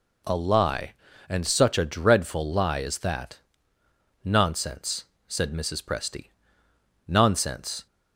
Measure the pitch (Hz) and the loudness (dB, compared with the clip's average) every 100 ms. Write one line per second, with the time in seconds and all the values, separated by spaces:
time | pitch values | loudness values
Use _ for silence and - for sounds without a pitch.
0 | _ _ - 90 87 107 87 65 - _ | _ _ -4 -2 2 4 4 -2 -10 _
1 | _ - - 92 82 - 127 - 78 87 | _ -20 -6 -4 -2 2 4 4 -2 0
2 | 92 113 82 80 78 92 90 71 67 - | 4 4 4 -6 -2 0 0 -2 -6 -4
3 | 92 67 - - _ _ _ _ _ _ | -4 -4 -8 -18 _ _ _ _ _ _
4 | _ _ 95 107 90 82 73 64 - - | _ _ 0 2 2 0 -8 -8 -8 -10
5 | - _ _ - 76 80 78 76 - 57 | -12 _ _ -4 -2 -2 -6 -8 -6 -6
6 | - - - _ _ _ _ _ _ _ | -6 -10 -16 _ _ _ _ _ _ _
7 | - 92 113 92 - 62 - - - _ | 0 4 4 2 -4 -8 -12 -14 -16 _
8 | _ | _